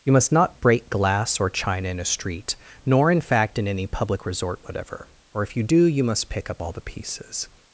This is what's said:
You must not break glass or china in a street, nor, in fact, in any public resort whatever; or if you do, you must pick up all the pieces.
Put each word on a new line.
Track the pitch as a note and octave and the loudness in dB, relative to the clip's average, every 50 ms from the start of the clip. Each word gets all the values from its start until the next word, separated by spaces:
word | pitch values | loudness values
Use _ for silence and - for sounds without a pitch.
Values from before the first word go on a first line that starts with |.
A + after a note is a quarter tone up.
| _ | _
You | C#3 | 4
must | C3+ C3 - - | 4 4 4 4
not | D3+ D#3+ F3+ - - - | 4 2 2 2 -2 2
break | - B2 A#2 A#2+ - - | 4 4 4 4 0 -4
glass | - G2 G2 F#2+ G2 G2+ A2+ - - - | -2 0 2 2 2 0 -2 -2 -2 -2
or | G2+ F#2 | -2 -2
china | - - - G2 F#2 F#2+ F#2+ F#2 | -2 -2 -4 -4 -4 -4 -4 -4
in | F2+ F2+ | -6 -4
a | E2 | -4
street, | - - - - G2 E2+ F2+ - - - - - - - - - | -4 -4 -4 -4 -6 -6 -6 -6 -8 -8 -8 -10 -20 -20 -8 0
nor, | B2+ C3 C3 C#3+ E3 | 2 4 4 6 4
in | F3 E3+ | 4 2
fact, | - - B2+ A2+ A2 A2 - A#2+ | 2 2 2 2 2 0 -2 -4
in | G#2 | -2
any | G2+ G2 F#2 F#2+ | -2 -2 -4 -4
public | - - - A#2 G#2+ G2+ - - | -6 -4 -4 -2 -2 -2 -2 -2
resort | F#2+ F2+ - F#2+ F2+ F2+ - - | -6 -6 -4 -4 -6 -6 -8 -10
whatever; | - E2+ E2+ F2+ - - - - - - _ _ _ _ | -10 -10 -10 -10 -10 -12 -14 -14 -18 -20 _ _ _ _
or | G#2+ G#2 | -4 -4
if | - - | -2 -2
you | B2 A2 | -4 0
do, | A2 D#3+ E3+ E3+ | 4 4 6 6
you | E3+ D3+ C#3 C3 | 4 4 2 0
must | A#2 A2 - - - | 0 0 -2 -4 -4
pick | - - - - | -6 -8 -6 -8
up | F2+ - | -8 -6
all | E2 E2+ | -8 -8
the | - - | -8 -10
pieces. | - - - - - - - - - - - - - - - _ _ _ | -12 -12 -12 -12 -12 -12 -12 -14 -14 -12 -10 -10 -10 -10 -14 _ _ _